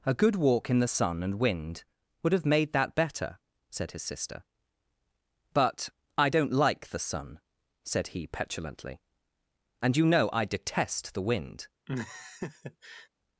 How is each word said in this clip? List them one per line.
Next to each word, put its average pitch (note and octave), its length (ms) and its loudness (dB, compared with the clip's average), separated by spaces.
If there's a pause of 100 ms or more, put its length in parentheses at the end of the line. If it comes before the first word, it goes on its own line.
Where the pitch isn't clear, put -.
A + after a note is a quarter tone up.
"A C3+ 100 2
good G#3+ 200 4
walk C3+ 340 4
in B2 100 4
the B2 80 4
sun F2 360 0
and G2 180 -2
wind E2 440 -2 (380)
would E3 100 2
have F3+ 140 0
made D3+ 260 4
that - 240 0
better," - 420 -2 (320)
said - 220 -6
his D#2+ 100 -10
sister. - 420 -8 (1080)
"But - 380 0 (280)
I C#3+ 120 4
don't D3+ 240 4
like C3+ 340 2
the - 120 -6
sun," C#2+ 400 -8 (440)
said - 240 -2
he E2 180 -6
petulantly, - 760 -8 (800)
"and B2 160 2
you D#3+ 80 6
know D#3+ 260 4
I A2+ 140 0
detest - 680 -4
the F#2+ 140 -2
wind." D2+ 400 -2 (1700)